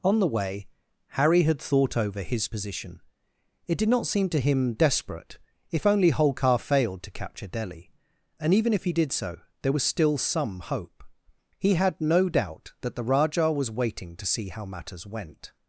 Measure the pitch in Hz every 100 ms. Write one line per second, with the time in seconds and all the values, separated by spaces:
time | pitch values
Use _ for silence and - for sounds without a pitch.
0 | 185 220 180 113 98 98 - _ _ _
1 | _ - 147 175 160 151 - 139 135 120
2 | 104 98 90 117 - 110 101 - 90 87
3 | _ _ _ _ _ _ - 156 214 247
4 | - 202 190 151 131 135 127 110 156 -
5 | - 82 - - _ _ _ 160 208 208
6 | 180 123 151 135 131 123 - 143 113 92
7 | - - 95 - 95 113 104 85 - _
8 | _ _ _ _ 156 202 226 214 180 160
9 | 151 - 95 78 _ _ 131 143 - -
10 | 156 147 - 170 131 92 - 127 82 _
11 | - _ _ _ _ _ 196 170 190 -
12 | 156 175 190 147 92 80 - _ 123 123
13 | 117 135 156 170 160 147 131 113 120 -
14 | 87 85 98 - 98 110 98 92 - 87
15 | 104 107 82 - - _